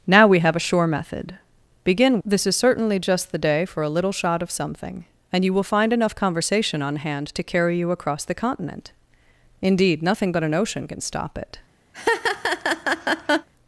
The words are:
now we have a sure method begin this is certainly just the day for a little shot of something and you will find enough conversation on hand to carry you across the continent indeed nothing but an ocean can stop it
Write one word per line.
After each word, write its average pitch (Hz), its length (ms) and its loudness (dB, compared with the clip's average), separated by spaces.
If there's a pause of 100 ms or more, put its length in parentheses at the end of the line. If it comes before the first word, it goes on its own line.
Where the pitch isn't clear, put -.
now 202 180 8
we 190 140 6
have 165 160 4
a 170 100 -2
sure 170 220 2
method 165 500 -6 (460)
begin 233 400 4
this 202 240 0
is 185 80 0
certainly 220 440 2
just 185 340 -2
the 170 60 -4
day 156 260 2
for 160 180 -6
a 151 60 -2
little 180 240 0
shot 170 300 -2
of 170 80 -8
something 151 560 -8 (260)
and 185 140 2
you 185 80 0
will 196 80 2
find 220 320 2
enough 226 200 0
conversation 180 680 -2
on 143 140 -4
hand 147 320 -6
to - 140 -8
carry 175 360 0
you 170 120 -2
across 151 340 -4
the 175 100 -4
continent - 580 -6 (680)
indeed 185 400 2
nothing 190 280 0
but 170 120 0
an 156 100 0
ocean 165 340 -2
can - 140 -12
stop - 380 -8
it - 220 -14 (2000)